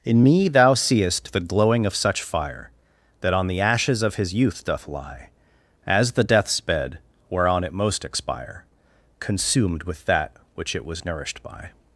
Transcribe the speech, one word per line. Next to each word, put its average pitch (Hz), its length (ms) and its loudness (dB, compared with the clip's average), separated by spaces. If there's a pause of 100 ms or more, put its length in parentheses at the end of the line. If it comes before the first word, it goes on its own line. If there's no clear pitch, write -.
In 117 220 6
me 175 240 6
thou 135 280 6
seest 101 580 0
the 98 80 0
glowing 107 440 2
of 98 100 -2
such - 280 -2
fire, - 480 -6 (500)
That 92 120 0
on 92 160 0
the 92 120 -2
ashes 113 400 0
of 110 140 0
his 92 180 -2
youth 120 300 0
doth - 240 -4
lie, 69 420 -12 (560)
As 113 280 2
the 123 100 0
deaths 107 400 2
bed, 71 380 -4 (320)
whereon 90 340 2
it 85 80 -8
most 101 320 -4
expire, - 600 -10 (560)
Consumed 95 640 -2
with 87 200 -10
that 78 280 0 (220)
which - 200 -8
it 87 100 -6
was 82 200 -10
nourished 80 380 -8
by. - 280 -16 (240)